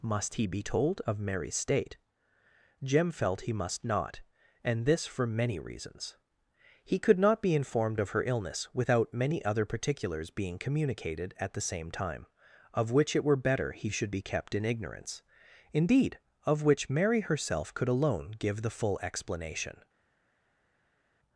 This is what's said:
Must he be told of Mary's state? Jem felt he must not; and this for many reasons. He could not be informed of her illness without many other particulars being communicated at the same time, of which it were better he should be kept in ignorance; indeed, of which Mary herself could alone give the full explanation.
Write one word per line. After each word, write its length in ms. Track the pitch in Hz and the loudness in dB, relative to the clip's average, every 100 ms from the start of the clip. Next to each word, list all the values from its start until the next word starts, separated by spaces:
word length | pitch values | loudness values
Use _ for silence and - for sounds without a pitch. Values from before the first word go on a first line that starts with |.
Must 320 | 117 104 - | -2 -2 -2
he 140 | - 104 | -2 -2
be 160 | 95 | -2
told 380 | 101 98 147 196 | -2 0 2 0
of 180 | - 104 | -4 -2
Mary's 360 | 101 98 - | -2 -2 -4
state? 420 | - - 135 - - _ _ _ _ _ _ _ _ | -4 0 0 -2 -12 _ _ _ _ _ _ _ _
Jem 300 | 135 139 175 | 2 2 2
felt 300 | - 101 95 | 0 0 0
he 120 | - | -2
must 300 | 110 87 - | -2 -2 -4
not; 380 | 120 101 60 - - _ _ _ | 0 0 -2 -10 -20 _ _ _
and 240 | - 113 117 | -2 0 2
this 180 | 165 | 2
for 220 | - - 120 | 0 -2 -2
many 320 | 110 123 90 | 0 -2 -2
reasons. 580 | 60 58 - - - - _ _ _ _ - _ | -8 -12 -14 -14 -16 -16 _ _ _ _ -20 _
He 140 | - 190 | -4 2
could 220 | - 185 | 6 8
not 240 | 202 220 | 8 4
be 100 | 190 | 2
informed 460 | 151 131 120 110 110 | 2 2 0 2 0
of 100 | 98 | 0
her 140 | 107 | 0
illness 500 | - 123 87 - - | 0 -2 -4 -8 -6
without 400 | - 120 120 110 | -2 4 4 4
many 320 | 120 127 - | 0 0 0
other 180 | 104 107 | 0 0
particulars 680 | 104 113 - 143 98 78 82 | -2 -2 -2 -2 -4 -4 -6
being 260 | - 95 87 | -4 -4 -4
communicated 760 | - 151 147 117 85 80 90 - | -2 0 -2 -2 -6 -6 -8 -6
at 160 | 98 | -6
the 80 | - | -4
same 300 | - 90 80 | -6 -6 -8
time, 340 | - 92 65 - _ - - - | -6 -6 -6 -12 _ -20 -20 -6
of 180 | - 113 | -4 4
which 240 | 131 151 | 4 4
it 80 | 156 | 2
were 120 | 143 | 2
better 380 | 139 131 131 71 | 2 2 0 -2
he 160 | - 110 | -4 -6
should 200 | - 107 | -4 -2
be 140 | 98 | -4
kept 320 | - 92 - | -2 -6 -2
in 100 | 101 | -2
ignorance; 560 | 110 117 82 50 50 - _ _ - - _ | 0 -2 -6 -10 -14 -16 _ _ -20 -20 _
indeed, 460 | 151 175 262 208 - _ _ - | 0 4 4 4 -2 _ _ 0
of 160 | 151 | 4
which 260 | 147 143 - | 6 6 4
Mary 320 | 139 202 233 | 2 2 2
herself 500 | 190 151 - 80 - | 0 -2 0 -4 -4
could 160 | - 123 | -2 0
alone 440 | 123 151 92 78 107 | 2 2 0 -6 -4
give 240 | 104 104 | -2 -2
the 80 | 113 | -4
full 280 | - 110 92 | -2 -2 0
explanation. 800 | 90 - - 85 80 78 - - _ _ _ _ _ _ _ _ _ _ _ _ _ _ _ | -4 -8 -6 -6 -6 -6 -8 -10 _ _ _ _ _ _ _ _ _ _ _ _ _ _ _